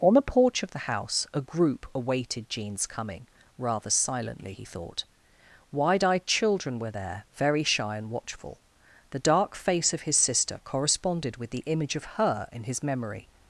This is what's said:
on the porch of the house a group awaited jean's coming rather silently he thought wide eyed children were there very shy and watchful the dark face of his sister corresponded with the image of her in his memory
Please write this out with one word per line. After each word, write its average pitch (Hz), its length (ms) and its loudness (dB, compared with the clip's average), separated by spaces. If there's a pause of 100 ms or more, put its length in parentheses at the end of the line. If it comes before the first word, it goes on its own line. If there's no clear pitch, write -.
on 185 140 8
the 277 80 10
porch 254 400 4
of 196 80 -10
the - 80 -10
house - 560 -2
a 147 80 0
group 160 520 2
awaited 127 560 -2
jean's 104 380 -6
coming 110 400 -8 (320)
rather 117 320 -2
silently 113 640 -2
he - 160 -12
thought - 400 -10 (680)
wide 170 320 2
eyed 185 220 4
children 185 540 0
were 113 120 -6
there 95 320 -8 (140)
very 147 260 4
shy 107 320 0
and 110 140 -8
watchful - 480 -8 (540)
the 135 80 -4
dark 175 360 4
face 175 380 2
of 165 80 -6
his 151 160 2
sister - 480 2
corresponded 147 720 0
with 120 140 -8
the 127 140 -6
image 156 300 0
of 147 80 -4 (140)
her 139 340 2
in 117 120 -10
his 123 200 -4
memory 120 460 -4 (200)